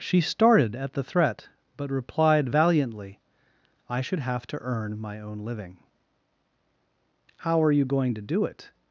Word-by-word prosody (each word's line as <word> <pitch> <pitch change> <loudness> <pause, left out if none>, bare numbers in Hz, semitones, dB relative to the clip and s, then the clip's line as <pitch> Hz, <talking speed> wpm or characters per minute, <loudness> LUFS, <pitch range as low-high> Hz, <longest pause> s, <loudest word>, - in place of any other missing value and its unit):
She 180 - +3
started 175 - +5
at 135 +2 -6
the 140 - -2
threat 170 +3 0 0.3
but 140 -2 -6
replied 150 +2 +2
valiantly: 130 - +1 0.7
"I 125 +1 -2
should 185 +8 -3
have 125 -3 -4
to 150 - -7
earn 110 -4 -5
my 105 -1 -8
own 105 0 -10
living." 105 -5 -9 1.6
"How 165 -1 +1
are 155 -1 +4
you 145 -1 +3
going 130 -2 0
to 110 -2 -8
do 105 - -1
it?" - - -8
130 Hz, 155 wpm, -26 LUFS, 110-155 Hz, 1.6 s, started